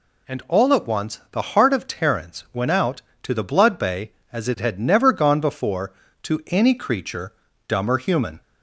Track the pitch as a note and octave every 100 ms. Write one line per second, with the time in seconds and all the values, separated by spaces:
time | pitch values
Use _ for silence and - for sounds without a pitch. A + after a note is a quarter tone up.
0 | _ _ - C3 - F3+ C4+ C#4 A#2 G#2+
1 | G#2+ - _ A#2+ - G3+ B3+ B3+ - -
2 | D#3 G2+ D#2 - - A#2+ B2 F#3 B2+ C#3+
3 | _ _ - A2 G2 D3+ A3 F#3+ G2 F2+
4 | G#2 _ _ A#2+ A2+ A#2 A#2 F#2+ B2 G#3
5 | C4 F#3+ D3 D3 D3 - A#2 F#2 F#2+ _
6 | _ _ - D#3 - F3+ A#3+ B3 - G#2
7 | - F#2 F#2+ _ _ _ - G2 G#2 C3
8 | - E3+ F#2+ D#2+ _ _